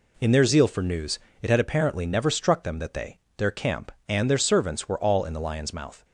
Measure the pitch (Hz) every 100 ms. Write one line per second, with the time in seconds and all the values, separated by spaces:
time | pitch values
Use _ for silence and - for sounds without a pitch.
0 | _ _ 117 127 123 151 120 - 92 85
1 | 76 - _ _ 113 117 120 156 156 90
2 | 85 98 147 - - 135 - 80 80 -
3 | 55 - _ - 101 - 139 65 - -
4 | - 101 120 139 - 208 92 78 - 95
5 | 104 98 80 78 80 78 76 82 69 -
6 | _